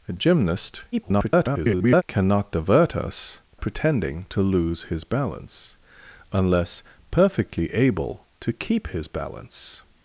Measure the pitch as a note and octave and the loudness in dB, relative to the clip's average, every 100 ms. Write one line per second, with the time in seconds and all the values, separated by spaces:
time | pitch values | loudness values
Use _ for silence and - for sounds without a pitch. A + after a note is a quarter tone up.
0 | - F2+ D#3+ F3 F2+ F2+ - - - A#3 | -10 0 2 4 2 0 -4 -12 -8 -8
1 | - G3+ G#3+ F3 C#3+ C#3+ - F2+ G#2 E3+ | 0 0 2 2 2 0 0 2 4 4
2 | - G#2 F#2+ G2+ - E2+ D#2+ B2+ E3+ - | 2 0 2 2 0 -4 4 4 4 -2
3 | - - - - _ _ A2 - D#3 C3+ | -6 -6 -8 -12 _ _ -6 -2 0 0
4 | D2+ D2+ F#2+ - G2 F#2 E2+ E2 - E2 | -2 -6 -6 0 2 2 2 -2 -4 -8
5 | - B2+ B2 - - - - - _ - | -4 -4 -2 -6 -6 -6 -6 -16 _ -20
6 | - - - G2 F#2 F2+ E2+ - - - | -20 -20 -4 0 4 4 2 -6 -12 -20
7 | - D#3+ F#3+ - G2+ - D#2+ - C3+ F2+ | -2 4 4 2 -4 -2 -2 2 2 2
8 | C2 - _ _ - - - A3+ - F2 | -6 -8 _ _ -6 -6 -2 -2 -2 -8
9 | D2+ D#2+ C#2+ - - - - - _ _ | -6 -8 -8 -12 -10 -8 -8 -10 _ _